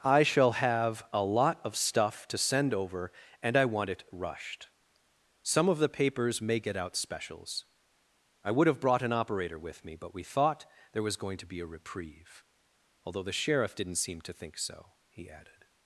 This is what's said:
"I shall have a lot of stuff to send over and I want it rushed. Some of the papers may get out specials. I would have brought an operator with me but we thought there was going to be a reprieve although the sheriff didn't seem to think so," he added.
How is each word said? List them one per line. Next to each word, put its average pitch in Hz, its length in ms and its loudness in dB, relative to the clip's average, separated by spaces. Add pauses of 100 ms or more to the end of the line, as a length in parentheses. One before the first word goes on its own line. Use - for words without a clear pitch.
"I 139 200 6
shall 131 300 6
have 117 600 0
a 104 100 2
lot 120 400 2
of 107 120 -6
stuff - 540 0
to - 80 -6
send 135 360 2
over 92 380 -4 (280)
and 120 160 -2
I 135 100 6
want 104 240 0
it 92 220 -6
rushed. - 580 -10 (720)
Some 165 260 4
of 170 80 2
the 151 120 4
papers 123 520 0
may 113 180 0
get 104 180 -4
out 90 180 -6
specials. - 720 -8 (760)
I 101 80 0
would 147 160 6
have 135 120 4
brought 127 240 2
an 120 100 0
operator 95 460 -2
with 80 260 -12
me 80 100 -10
but 85 180 -14
we 90 100 -10
thought 143 420 0 (280)
there 107 100 -4
was 104 180 -4
going 98 180 -6
to - 60 -14
be 87 140 -10
a 87 80 -8
reprieve 80 760 -14 (600)
although 92 200 -6
the 95 80 -6
sheriff 131 420 0
didn't 90 220 -6
seem 85 260 -4
to - 100 -14
think 82 280 -14
so," - 340 -10 (160)
he - 180 -16
added. 78 380 -20 (200)